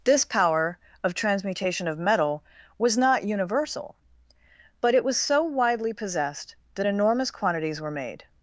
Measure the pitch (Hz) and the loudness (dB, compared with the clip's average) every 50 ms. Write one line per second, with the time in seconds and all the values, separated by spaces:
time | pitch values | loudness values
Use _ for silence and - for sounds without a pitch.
0 | _ 247 277 277 - - - 220 185 170 160 160 160 170 175 _ - - - _ | _ 4 4 4 2 0 2 2 2 4 4 2 0 -2 -4 _ -20 -20 -14 _
1 | - 185 175 - - 214 202 196 185 196 185 - 196 185 175 - 180 165 156 156 | -4 -2 -2 0 0 0 0 0 -2 -6 -6 -2 -4 -4 -2 -2 -4 -4 -4 -2
2 | 170 196 226 185 151 147 147 151 _ _ _ - - _ _ - 220 240 214 240 | 0 2 2 2 2 0 0 -4 _ _ _ -20 -20 _ _ 0 0 0 2 2
3 | 254 262 262 240 - 208 214 202 190 175 214 277 302 - - - - - - _ | 2 2 2 2 0 -4 -2 -2 -2 -2 -2 -2 -2 -4 -8 -10 -10 -12 -18 _
4 | _ _ _ _ _ _ _ _ _ _ _ - - _ _ _ - 240 240 254 | _ _ _ _ _ _ _ _ _ _ _ -20 -20 _ _ _ 2 4 4 4
5 | 226 262 254 - - - 285 294 330 330 285 262 247 233 240 220 226 226 214 - | 4 2 -2 -2 0 2 2 2 2 0 0 0 2 2 0 0 -2 -6 -4 -4
6 | 220 196 175 165 147 143 147 - - - - - _ _ _ - 202 202 202 202 | -8 -4 -2 -2 -2 -2 -4 -10 -16 -18 -20 -20 _ _ _ -2 -2 0 2 2
7 | 208 214 233 254 262 254 - - 208 185 170 165 156 156 151 151 156 151 151 143 | 2 2 2 0 -2 -4 -6 -2 -2 -2 0 0 -2 -4 -6 -6 -8 -8 -6 -6
8 | 131 117 78 - - _ _ _ | -8 -8 -10 -14 -18 _ _ _